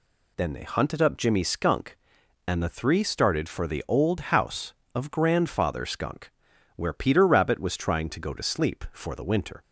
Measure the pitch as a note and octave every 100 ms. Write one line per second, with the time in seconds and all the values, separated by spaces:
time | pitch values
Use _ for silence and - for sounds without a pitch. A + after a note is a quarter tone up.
0 | _ _ _ - F2 C2 - - C#3 D3+
1 | D#3 C#2 A#2+ G#2 E2+ - - A#2 - -
2 | _ _ _ _ - F2 E2+ - B2 F3+
3 | G#3+ - A2+ D#2 D#2+ - E2 D2+ - B2
4 | D#3 F3 - D3+ B1 - - _ _ B2
5 | C#3+ - D#3+ E3+ E3+ - D#2+ A#1+ B1+ -
6 | - - - _ _ _ _ - E2+ -
7 | C3 C#3 F#3+ A#2+ F#2 A#2+ F2+ - - D#2+
8 | D#2+ - D#2 - - - D#3 - - -
9 | - C#2 D2+ G#2+ - - _